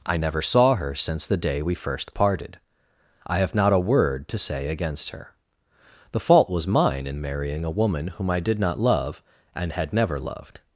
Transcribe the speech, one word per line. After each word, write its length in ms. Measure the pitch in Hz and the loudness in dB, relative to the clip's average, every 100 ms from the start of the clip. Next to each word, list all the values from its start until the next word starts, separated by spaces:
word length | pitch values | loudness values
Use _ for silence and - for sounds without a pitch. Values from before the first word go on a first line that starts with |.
I 120 | - 85 | -2 0
never 240 | 80 78 | 0 0
saw 340 | - 123 127 | 2 4 6
her 200 | 117 73 | 4 -2
since 320 | 69 - 80 - | -4 -4 -4 -2
the 100 | 92 | -2
day 240 | 82 71 | 0 -2
we 140 | 80 | -2
first 380 | 90 - 67 - | -2 -4 -6 -8
parted. 440 | - 101 92 - - _ _ _ _ _ _ - | 0 2 2 -8 -16 _ _ _ _ _ _ -4
I 100 | 90 | 0
have 140 | 92 | 2
not 200 | 107 101 | 4 4
a 60 | 95 | 4
word 480 | 92 131 78 67 69 | 4 2 2 0 -4
to 100 | - | -4
say 280 | - 67 69 | -2 -2 -4
against 420 | 80 82 73 - | -2 -4 -4 -8
her. 260 | - - _ _ _ _ _ _ - _ | -10 -16 _ _ _ _ _ _ -20 _
The 80 | 92 | -4
fault 300 | - 170 - | 6 6 6
was 180 | 90 82 | 0 0
mine 380 | 120 160 69 | 2 2 0
in 160 | 69 71 | -6 -6
marrying 420 | 73 71 71 76 | -4 -4 -4 -2
a 80 | 82 | -2
woman 360 | 85 110 76 85 | 0 0 0 -4
whom 220 | - 92 | -4 -2
I 100 | 90 | 0
did 200 | 87 107 | 0 0
not 200 | 92 80 | 0 2
love 420 | 120 87 67 - _ _ _ | 2 2 -2 -8 _ _ _
and 200 | - 87 | -6 -4
had 200 | 82 78 | -2 -2
never 260 | 107 107 73 | 0 0 -2
loved. 420 | 65 - - - _ | -6 -10 -16 -20 _